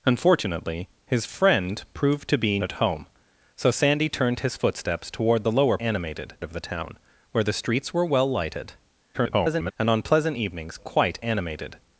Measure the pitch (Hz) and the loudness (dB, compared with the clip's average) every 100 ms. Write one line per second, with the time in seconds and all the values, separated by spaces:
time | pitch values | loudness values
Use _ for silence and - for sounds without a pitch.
0 | 135 123 180 180 101 82 82 82 90 _ | 2 4 4 4 2 -4 -4 -6 -8 _
1 | _ 123 - - 190 123 90 104 - - | _ -4 -4 2 4 4 0 -6 -10 -2
2 | 139 143 - 135 107 101 95 - 107 80 | 0 0 0 0 2 0 -2 0 0 0
3 | 82 _ _ _ _ - 131 - 143 147 | -10 _ _ _ _ 0 0 4 2 2
4 | 151 - 123 120 127 - 110 - - 85 | 0 0 0 0 -2 0 0 0 -4 -4
5 | - - 113 117 110 117 139 98 117 104 | -6 -2 2 2 2 2 2 2 0 -2
6 | 82 76 - - 78 82 - 85 82 - | -4 -8 -10 -10 -8 -8 -6 -6 -6 -12
7 | _ _ _ 117 104 - - 120 - 170 | _ _ _ 0 0 -2 -2 -2 -2 -2
8 | 175 135 135 117 80 - - - _ _ | 2 2 2 0 -2 -6 -12 -18 _ _
9 | _ - 120 104 165 160 165 - 113 110 | _ -2 2 2 2 0 -4 0 2 2
10 | - 160 156 123 101 85 80 - - 156 | 4 2 2 -2 -4 -6 -10 -12 -2 0
11 | 101 - 117 107 87 78 73 - _ | 0 -2 -2 -2 -2 -6 -10 -12 _